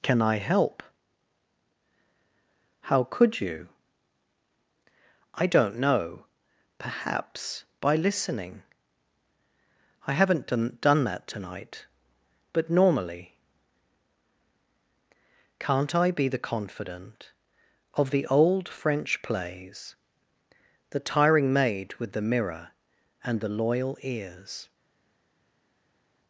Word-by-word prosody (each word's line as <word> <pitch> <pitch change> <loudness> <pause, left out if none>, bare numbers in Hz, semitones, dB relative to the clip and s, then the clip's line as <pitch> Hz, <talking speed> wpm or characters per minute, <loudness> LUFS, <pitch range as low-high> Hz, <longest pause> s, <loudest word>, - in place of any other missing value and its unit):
"Can 125 -3 +3
I 110 -1 +3
help?" 100 - +1 2.0
"How 135 -2 +3
could 230 - +3
you?" 80 -4 -6 1.7
"I 170 - +1
don't 120 - +4
know. 120 -10 0 0.5
Perhaps - - -6
by 145 +2 +3
listening. 160 - -2 1.4
I 140 - 0
haven't 185 -1 +3
done 120 0 -2
done 145 0 +5
that 100 -7 -5
tonight. 95 -3 -11 0.7
But 165 0 0
normally 95 - +2 2.2
Can't 140 +3 0
I 175 +1 +4
be 145 -7 0
the 130 -2 -4
confidant 100 -2 -8 0.6
of 145 -2 +1
the 140 0 0
old 175 +7 +4
French 150 -1 -1
plays, 90 +1 -7 0.9
the 140 - -3
tiring 150 -1 +4
maid 110 -9 +1
with 120 - -8
the 105 - -3
mirror 100 -8 -2 0.5
and 120 -2 -2
the 110 - -4
loyal 120 +5 -2
ears?" 100 -8 -9
125 Hz, 90 wpm, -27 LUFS, 100-145 Hz, 2.2 s, done